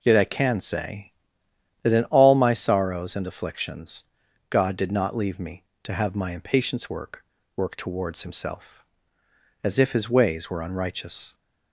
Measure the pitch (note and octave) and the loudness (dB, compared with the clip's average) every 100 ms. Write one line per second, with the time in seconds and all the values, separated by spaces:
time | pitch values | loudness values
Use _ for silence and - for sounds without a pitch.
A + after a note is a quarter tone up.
0 | B2 A2 F#2+ - C3+ G#2+ - E2 D#2+ G#2 | 6 6 4 0 0 0 -2 -4 -6 -12
1 | - _ _ _ _ _ _ _ A#2+ A2+ | -16 _ _ _ _ _ _ _ 2 2
2 | - D3 C3+ C#3 B2 A#2 - G2+ F#2+ F2+ | 4 8 8 8 4 2 2 2 0 -4
3 | F2+ G2+ F2+ - F2 - - D2+ E2 - | -4 -4 -4 -6 -8 -6 -10 -8 -8 -10
4 | _ _ _ _ _ A2 F#2+ F#2 F#2 G2+ | _ _ _ _ _ 0 0 -2 -2 0
5 | F#2+ A2+ G2+ F2 E2 E2+ _ _ - F2+ | -2 -2 -4 -4 -10 -12 _ _ -8 -2
6 | G#2+ G2+ F2+ F2 - C3+ - B2 - E2 | -2 -2 -4 -6 0 0 0 -6 -6 -8
7 | D2+ - _ _ _ - F#2 - - F2+ | -8 -16 _ _ _ -4 -4 -4 -6 -4
8 | F2 E2 E2+ - - E2+ - - _ _ | -4 -6 -6 -4 -6 -8 -16 -20 _ _
9 | _ _ _ _ _ _ G#2 A2 C3 A#2 | _ _ _ _ _ _ -2 2 2 2
10 | A2 B2 G#2+ D#2+ - F2 E2 F#2 F#2 - | 2 2 2 0 -6 -6 -4 -4 -4 -6
11 | F2 - - _ _ _ _ | -8 -8 -8 _ _ _ _